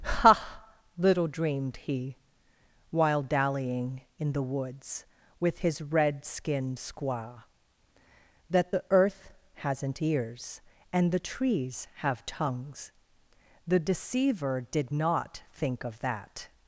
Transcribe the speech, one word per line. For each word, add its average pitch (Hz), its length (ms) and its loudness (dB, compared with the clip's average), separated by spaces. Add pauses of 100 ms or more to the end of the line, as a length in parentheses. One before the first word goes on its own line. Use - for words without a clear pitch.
Ha! - 600 6 (340)
little 175 300 4
dreamed 139 500 -2
he, 131 400 -6 (720)
while 151 320 2
dallying 131 800 -2 (180)
in 151 140 0
the 143 80 0
woods 131 640 -6 (340)
with 175 200 0
his 165 220 0
red 147 440 0
skinned 131 520 -4
squaw, 123 680 -6 (1080)
that 180 220 2
the - 200 -2
earth 196 420 4 (240)
hasn't 139 460 -2
ears 123 600 -2 (300)
and 175 200 4
the 180 80 0
trees 156 760 -2
have 131 300 -2
tongues. 135 680 -6 (760)
The 175 140 4
deceiver 175 800 0
did 135 340 -2
not 156 500 0 (100)
think 127 320 -4
of 117 160 -8
that!" - 500 -6 (180)